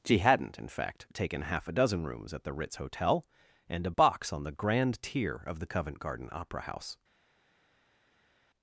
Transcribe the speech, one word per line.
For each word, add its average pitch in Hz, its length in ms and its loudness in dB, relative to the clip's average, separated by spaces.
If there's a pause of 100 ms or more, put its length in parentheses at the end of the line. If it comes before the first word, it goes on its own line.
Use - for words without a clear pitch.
She 117 140 6
hadn't, 87 380 4
in 55 100 -8
fact, - 460 -6
taken 80 300 -2
half 78 240 -2
a 85 40 -6
dozen 101 340 2
rooms 58 280 -6
at 71 100 -10
the 69 100 -6
Ritz 73 240 -4
Hotel 87 480 2 (440)
and 85 160 -2
a 90 60 0
box - 440 4
on 73 120 -4
the 73 80 -4
grand 117 500 2
tier 85 440 -2
of 82 120 -6
the 82 80 -8
Covent 76 320 -4
Garden 62 320 -6
Opera - 320 -8
House. - 360 -10 (1600)